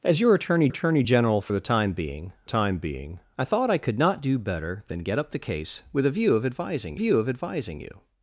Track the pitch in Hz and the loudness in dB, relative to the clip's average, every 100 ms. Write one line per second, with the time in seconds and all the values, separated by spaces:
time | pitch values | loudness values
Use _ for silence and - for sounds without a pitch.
0 | - 160 240 190 - 170 143 - 165 156 | 2 4 6 4 4 4 4 2 2 2
1 | 117 123 117 107 - 101 - 113 104 90 | 4 4 6 2 2 -2 2 2 2 -2
2 | 76 71 87 - - 113 104 92 78 65 | -6 -6 -12 -16 -4 0 0 -2 -4 -6
3 | 73 90 _ - 131 214 247 120 - 110 | -10 -14 _ -6 -2 0 0 0 -2 2
4 | 165 151 139 131 101 85 80 98 - 87 | 0 0 -2 -2 -2 -4 -4 -8 -8 -6
5 | 85 117 151 - - - - - - 143 | -2 -4 -4 -8 -6 -6 -6 -10 -6 0
6 | 135 165 226 110 127 127 185 165 87 73 | 0 2 2 2 0 -4 -6 -6 -6 -4
7 | 226 131 113 131 175 190 95 76 50 - | 2 2 0 -4 -6 -6 -8 -10 -12 -18
8 | _ _ | _ _